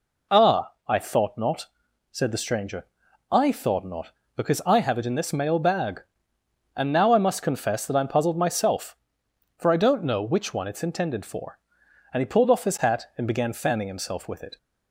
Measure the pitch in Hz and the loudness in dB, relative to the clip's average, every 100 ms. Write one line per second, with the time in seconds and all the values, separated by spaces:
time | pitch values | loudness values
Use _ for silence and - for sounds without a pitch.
0 | _ _ _ 202 220 95 - _ - 104 | _ _ _ 6 6 4 -2 _ -2 -2
1 | - 123 104 - 113 165 - _ _ _ | 2 0 0 -2 -4 -4 -10 _ _ _
2 | _ - 127 110 - 113 98 90 - _ | _ -4 -4 -2 -4 -4 -4 -10 -12 _
3 | _ _ _ 214 285 - 123 92 92 85 | _ _ _ 2 2 0 -2 -2 -4 -10
4 | - _ _ - - 143 - 226 147 120 | -12 _ _ -8 -2 0 2 2 2 -2
5 | 120 123 - 143 147 165 165 190 117 95 | -2 -4 -4 -2 0 2 2 0 -4 -6
6 | _ _ _ _ _ _ _ - 139 151 | _ _ _ _ _ _ _ -4 0 4
7 | 214 226 190 - - 131 - 107 - 139 | 6 4 4 0 -4 -2 -2 -2 0 0
8 | 135 151 165 165 175 - 208 - - _ | 2 2 2 0 -2 0 0 0 -6 _
9 | _ _ _ _ _ _ 170 165 220 269 | _ _ _ _ _ _ 2 4 2 2
10 | 156 104 107 170 - 107 95 - 170 165 | 0 -2 0 -2 -2 -6 -6 -4 -6 -4
11 | 170 113 - - - - _ _ _ _ | -4 -4 -6 -10 -10 -18 _ _ _ _
12 | _ 127 131 208 247 240 202 - 123 117 | _ -4 2 2 4 4 2 0 0 0
13 | - - 117 117 120 110 160 113 98 95 | -6 -6 -2 0 -2 -2 -2 -2 -4 -8
14 | - 92 - 95 98 - _ _ _ | -8 -8 -8 -12 -12 -18 _ _ _